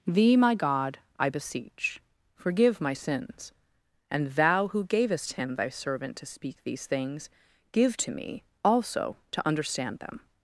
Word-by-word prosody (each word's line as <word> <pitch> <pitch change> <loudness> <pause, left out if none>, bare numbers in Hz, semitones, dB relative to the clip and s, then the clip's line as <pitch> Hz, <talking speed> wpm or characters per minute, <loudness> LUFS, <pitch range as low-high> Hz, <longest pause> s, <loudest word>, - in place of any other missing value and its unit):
Thee, 215 +7 +7
my 240 -2 +7
God, 140 -7 0 0.2
I 135 - +3
beseech, 145 0 -5 0.3
forgive 220 +4 +3
my 140 -3 0
sins; 135 0 -6 0.6
and 145 -1 -1
Thou, 165 +7 +5
who 210 0 -1
gavest 195 - 0
him 130 0 -5
Thy - - -1
servant 135 0 -6
to 150 - -12
speak 135 -1 -11
these 130 - -6
things, 140 +2 -4 0.5
give 240 +1 +4
to - - 0
me - - -9 0.2
also 245 +7 +2
to - - -3
understand 145 -6 -1
them. - - -13
155 Hz, 150 wpm, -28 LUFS, 135-210 Hz, 0.6 s, Thee